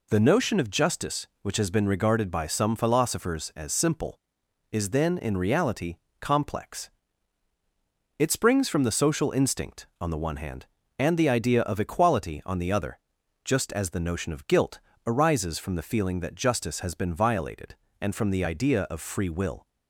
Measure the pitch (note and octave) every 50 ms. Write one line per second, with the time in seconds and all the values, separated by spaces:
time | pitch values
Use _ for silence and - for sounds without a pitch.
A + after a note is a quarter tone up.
0 | _ _ A2 G#2+ G#2+ C3+ F#3+ B3 - - A#3 F#3+ C3+ G#2 - - D3 F3 - -
1 | - - - - - _ _ _ _ G2+ - - G#2+ F2+ F2+ A2 G#2 G2 G2 F2
2 | A2+ A2 A2+ A2+ G#2+ F#2 E2+ E2+ D#2 D#2 - - A2+ G#2+ A2+ - A#2 A2+ A#2 B2+
3 | B2 - - F#2 - F#2 E2 D#2 - - _ D2+ D#2 - - - E3+ E3 E3 _
4 | - C2 - _ _ _ _ _ _ _ _ _ _ _ - A2 G2+ G2 G2 C3+
5 | D#3 E3+ F3+ C#3+ - A2 G2+ F2+ F2+ F#2+ C3 E3+ F3 B2+ F#2+ - F2+ E2+ E2 _
6 | _ _ _ _ - - D3 D3 C#3 - - - - _ - - - - _ _
7 | _ _ _ _ _ _ _ _ _ _ _ _ _ _ _ _ _ _ _ _
8 | _ _ _ - C#3+ D#3+ - - - A#3 C4 C4+ C4 - - D#3 C3+ A2+ - -
9 | C#3+ D3 D3+ - D#3 B2+ - C3 C#3 B2 - - D2 - _ - - _ _ _
10 | F2 E2+ D#2+ D2+ D#2+ D#2+ D2+ D2 D#2 C#2+ C2 C2 - _ _ _ _ _ _ -
11 | C3 D#3+ F3 E3 E3 C#3+ A#2+ A#2+ G#2+ B2 B2 A#2 - - G#2+ G2+ G#2 - - -
12 | F3 F3 D3 G#2+ - F2 D#2 D2 - - F#2 F2+ F2 F2 G2+ G2+ D#2 B1 - _
13 | _ _ _ _ _ _ _ _ _ - C3 C3+ - - - G2+ G2+ F2 - F2+
14 | E2+ E2+ F2 E2 - F2 D#2+ C#2+ - - F3+ F3 G2 - - - _ _ _ _
15 | _ A#2 A#2 C3 D#3 E3 D#3 A#2 G2 E2+ D#2 - - G2+ F#2 E2+ - - - A2
16 | G2 F#2 F#2 F#2 E2 C#2+ D2 - - B2+ A#2 - - D3+ - - - F#2 D#2+ -
17 | G2 F2 E2 D2+ G#2+ A#2 A#2 F#2 D2 B1 G#1 - - - - _ _ _ _ _
18 | - G#2 G2 - A#2 G2+ F#2+ F#2 F2+ E2+ E2+ D#2 B2+ C#3+ C3+ G2+ F2 - E2+ D#2+
19 | - - - - G2+ F2+ D#2 E2+ G2 E2+ A#1 G1+ _ _ _ _ _